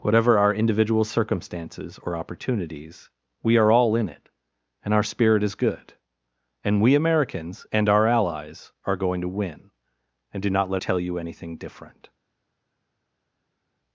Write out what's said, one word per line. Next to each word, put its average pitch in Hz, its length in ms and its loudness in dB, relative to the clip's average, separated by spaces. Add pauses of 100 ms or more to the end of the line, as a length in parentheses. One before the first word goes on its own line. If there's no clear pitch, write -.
Whatever 113 380 4
our 101 120 4
individual 110 520 0
circumstances 87 960 -6
or 87 140 -6
opportunities 82 960 -8 (320)
we 113 120 4
are 107 160 6
all 117 240 4
in 113 140 -2
it, - 200 -18 (540)
and 104 120 2
our 104 80 4
spirit 110 400 2
is 104 100 -2
good, 104 400 -4 (720)
and 104 180 2
we 127 140 6
Americans 143 760 -2
and 107 200 2
our 107 180 4
allies 82 640 -2 (140)
are 98 100 0
going 90 240 -2
to 90 80 -4
win 92 420 -6 (600)
and 101 100 -8
do 98 80 -2
not 95 200 0
let 95 100 -2
tell 95 220 -2
you 90 200 -4
anything 82 380 -10
different. - 520 -18 (1900)